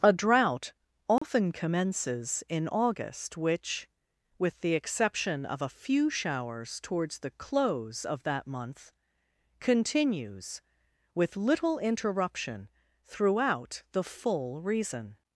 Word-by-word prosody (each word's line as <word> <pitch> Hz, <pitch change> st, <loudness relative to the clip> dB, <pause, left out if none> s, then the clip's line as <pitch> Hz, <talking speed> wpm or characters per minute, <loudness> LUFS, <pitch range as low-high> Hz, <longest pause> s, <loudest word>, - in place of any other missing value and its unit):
A 205 Hz, -, +12 dB
drought 210 Hz, -, +4 dB, 0.3 s
often 230 Hz, -, +3 dB
commences 165 Hz, -8 st, -1 dB
in 160 Hz, -1 st, -1 dB
August 225 Hz, -3 st, -1 dB
which, 165 Hz, +1 st, -1 dB, 0.5 s
with 180 Hz, -2 st, 0 dB
the 170 Hz, -2 st, +2 dB
exception 165 Hz, -, +1 dB
of 140 Hz, -, -6 dB
a 140 Hz, -, -1 dB
few 285 Hz, -, +2 dB
showers 125 Hz, -, -3 dB
towards 165 Hz, -4 st, -3 dB
the 140 Hz, -, -6 dB
close 130 Hz, -, -1 dB
of 150 Hz, -4 st, -4 dB
that 140 Hz, -3 st, -2 dB
month, 130 Hz, 0 st, -9 dB, 0.7 s
continues, 225 Hz, -, +1 dB, 0.5 s
with 175 Hz, +3 st, +1 dB
little 315 Hz, +9 st, +3 dB
interruption, 195 Hz, -, -1 dB, 0.4 s
throughout 210 Hz, -, +1 dB
the 190 Hz, -2 st, 0 dB
full 155 Hz, -, -3 dB
reason. 155 Hz, -, -3 dB
175 Hz, 110 wpm, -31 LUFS, 135-225 Hz, 0.7 s, A